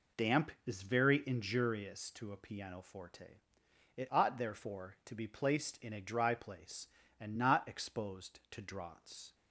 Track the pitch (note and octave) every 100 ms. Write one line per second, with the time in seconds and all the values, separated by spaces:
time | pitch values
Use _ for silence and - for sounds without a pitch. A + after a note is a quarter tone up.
0 | _ - A2+ C3+ D#3 - - G2 G2 B2+
1 | C3+ C#3+ C3+ B2 G2 A#2+ A#2+ G#2+ G2 G2
2 | - - G#2+ G2 - G2+ G2 F2+ - G2+
3 | F2+ - E2+ - _ _ _ _ _ -
4 | C3 C#3+ C#3 A#2 A#2 G2+ A2+ G2 F#2 -
5 | - G#2+ G#2+ - C#3 D3 - - A#2 G#2
6 | F#2 A#2 A#2 A#2 - F2+ F2+ - - _
7 | _ _ G#2+ A2 B2+ C#3 - - - -
8 | G#2 F#2+ - - _ - F2+ F#2+ F2 D#2+
9 | - - - _ _